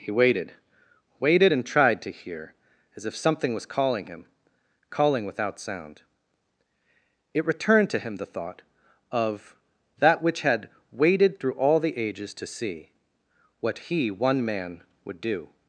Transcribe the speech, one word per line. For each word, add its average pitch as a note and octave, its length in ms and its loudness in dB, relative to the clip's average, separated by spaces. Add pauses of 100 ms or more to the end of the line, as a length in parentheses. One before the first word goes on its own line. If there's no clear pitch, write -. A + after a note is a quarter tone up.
He - 80 -8
waited A2 440 2 (640)
waited F3 340 4
and B2+ 140 0
tried B2+ 360 4
to G2+ 80 -8
hear, D#2+ 440 -12 (420)
as G2+ 80 -14
if G#2+ 100 -6
something D#3 400 -2
was G2+ 120 -8
calling C3 400 -2
him E2 200 -16 (640)
calling C#3 360 0
without G2+ 340 -6
sound. D#2+ 420 -12 (1300)
It D#3+ 120 0
returned G3+ 440 4
to G#2+ 100 -2
him G#2+ 160 -8
the F#2 100 -8
thought F2 360 -10 (500)
of A2 440 -4 (420)
That D#3+ 240 6
which E3 180 0
had A#2 300 0 (200)
waited F3 480 4
through C3 180 -2
all D3 240 2
the D3 180 -2
ages G#2 380 -6
to - 100 -10
see F2 460 -8 (680)
what A2 180 -2 (120)
he D3+ 200 0
one B2+ 360 0
man F2+ 380 -6 (200)
would F#2+ 160 -12
do. F#2 300 -6 (180)